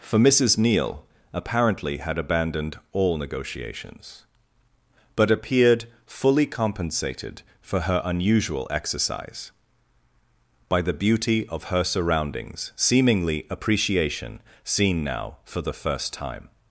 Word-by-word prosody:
For 110 - -1
Missus 135 -2 +7
Neal 110 0 +1 0.3
apparently 110 -11 -1
had 80 +1 -5
abandoned 80 -1 -2
all 95 -4 +1
negotiations, 70 -3 -9 0.9
but 110 0 +4
appeared 120 0 +4 0.2
fully 135 +3 +3
compensated 105 - -4 0.2
for 95 - -3
her 90 +1 0
unusual 90 -4 0
exercise - - -3 1.2
by 90 -1 +2
the 90 +1 -1
beauty 110 +6 +1
of 80 -2 -8
her 90 0 0
surroundings, 85 -5 -2
seemingly, 105 -12 +3
appreciation, 100 -7 -1 0.2
seen 95 -6 +1
now 70 -3 -6
for - - -7
the - - -5
first - - -4
time. - - -9
95 Hz, 110 wpm, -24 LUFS, 80-110 Hz, 1.2 s, Missus